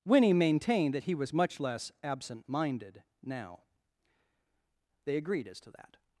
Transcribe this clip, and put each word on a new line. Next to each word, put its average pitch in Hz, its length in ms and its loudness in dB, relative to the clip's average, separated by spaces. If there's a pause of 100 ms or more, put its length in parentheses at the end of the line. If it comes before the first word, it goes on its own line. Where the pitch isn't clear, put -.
Winnie 233 300 6
maintained 165 600 4
that 139 80 -4
he 180 100 -2
was 139 180 -4
much 170 280 0
less 123 320 -6 (100)
"absent 131 480 -8
minded" 123 540 -4 (180)
now. 117 400 -10 (1400)
They 143 100 -2
agreed 151 320 -4
as 92 120 -16
to - 120 -20
that. - 260 -20 (240)